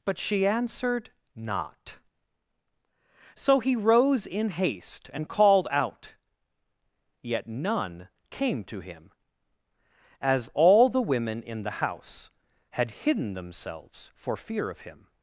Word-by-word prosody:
But 195 - -2
she 200 -2 0
answered 240 +2 -1 0.2
not; - - -7 1.4
so 275 -1 +4
he 260 +1 +1
rose 235 +3 +4
in 215 +4 -2
haste 180 - -4
and 155 +2 -6
called 200 -3 +6
out, - - -2 1.1
yet 120 -1 -4
none 110 - -4 0.2
came 260 - -2
to 100 - -9
him, 85 -1 -15 1.1
as 135 -3 +1
all 200 - +8
the 260 +1 +1
women 115 - -2
in 115 -2 -8
the 105 - -4
house - - -5 0.4
had 120 -2 -1
hidden 130 - -1
themselves 90 -2 -9
for - - -5
fear - - -5
of - - -11
him. - - -18
180 Hz, 120 wpm, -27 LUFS, -, 1.4 s, all